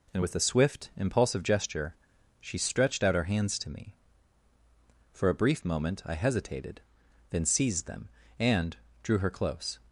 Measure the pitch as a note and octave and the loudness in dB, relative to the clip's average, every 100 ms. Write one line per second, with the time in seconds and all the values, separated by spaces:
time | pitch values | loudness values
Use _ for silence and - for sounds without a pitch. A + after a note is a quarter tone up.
0 | _ F#2+ F2 F2 - B2 C#3+ - - - | _ -2 0 0 2 4 4 2 -16 -4
1 | G2 A#2+ B2 G2 E2+ G#2 - D#2+ D2+ - | 0 4 2 2 0 0 0 -6 -6 -10
2 | _ _ _ _ - F2+ - - C3+ - | _ _ _ _ -10 -6 -2 0 0 2
3 | G2 F2 E2 G#2 G2+ - D2 C#2+ - - | 2 2 0 0 0 -4 -8 -12 -14 -20
4 | _ _ _ _ _ _ _ _ _ _ | _ _ _ _ _ _ _ _ _ _
5 | _ - F#2+ F2 A#2 D#3 F2 D#2+ D#2 G2 | _ 0 0 4 2 2 -2 0 -2 -4
6 | - D#2+ B2 A2+ - C2+ C2+ - _ _ | -6 -2 0 0 -4 -10 -10 -14 _ _
7 | _ _ _ E2+ E2 - C3+ F2+ - - | _ _ _ -2 0 2 0 0 -6 -12
8 | A2 - - - A#2 G2+ E2+ - - - | -14 -20 -20 -2 2 2 0 -6 -20 -12
9 | - G#2 F#2+ - E2+ C#2+ - - - | 0 0 0 -2 -4 -4 -10 -14 -18